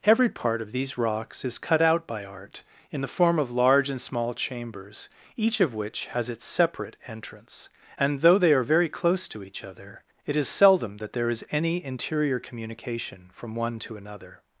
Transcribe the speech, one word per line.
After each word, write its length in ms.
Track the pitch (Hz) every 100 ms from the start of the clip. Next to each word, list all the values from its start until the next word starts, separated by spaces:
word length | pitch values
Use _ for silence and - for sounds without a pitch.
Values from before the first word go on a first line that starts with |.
Every 260 | 208 226 247
part 340 | - 120 113
of 80 | 107
these 260 | 123 135 -
rocks 480 | 113 107 113 -
is 140 | 127 -
cut 200 | - 156
out 280 | 160 165 -
by 180 | 110
art, 380 | 98 98 98 - _ - _
in 120 | 147
the 120 | 135
form 240 | - 175 170
of 140 | 123
large 360 | 123 127 139 135
and 140 | 131
small 320 | - 123 120
chambers, 760 | 120 - 123 117 101 98 110 - _ - -
each 240 | 220 220
of 140 | 156
which 320 | 110 104 - -
has 200 | 123 117
its 160 | 113
separate 520 | - - 170 - 107 - -
entrance; 640 | 110 - 110 113 - - _ - -
and, 220 | 143 139
though 180 | 165 190
they 120 | 175
are 120 | 139
very 260 | 123 160 170
close 380 | - 175 185 -
to 160 | 143
each 200 | 95 -
other, 380 | 98 92 101 101 _ _
it 100 | -
is 140 | 147 135
seldom 480 | - 196 185 110 104
that 160 | 107
there 160 | 120 120
is 160 | 117 -
any 340 | 151 165 175
interior 540 | 147 127 - 156 147 127
communication 880 | - 117 113 113 - 117 - 95 90
from 240 | - 117
one 240 | 113 117 113
to 180 | -
another. 440 | 107 101 104 92 92 _ _